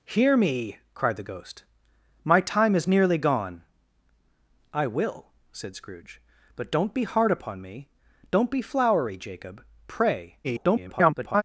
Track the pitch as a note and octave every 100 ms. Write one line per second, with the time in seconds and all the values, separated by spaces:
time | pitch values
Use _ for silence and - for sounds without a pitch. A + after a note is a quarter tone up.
0 | - G#3 C4 C4+ F#3 B2+ A2+ - _ -
1 | B2 G#2+ G2+ F#2 - - _ _ _ _
2 | _ _ D#3 F3 F#3 G#3 A3 F#3 F3 F#3+
3 | F#3+ E3 D3 B2+ F#2+ F2 _ _ _ _
4 | _ _ _ _ _ _ _ D3 C3+ A#2
5 | G#3 - - _ _ - G2+ F#2 - F2
6 | - - _ _ _ - A#2+ D3+ G3+ C4
7 | A3 A3 A3+ F3 - F#2+ F#2+ A2 C#3+ _
8 | _ _ - F#3 A#3+ C4+ - C#4 A#3+ F#3+
9 | A#2+ F#2+ G#2 F#2 A2 A2 - - - -
10 | A3+ A2 E2+ _ C#3 A#2+ F3 G#3+ F3+ -
11 | D#3+ D3+ - G#3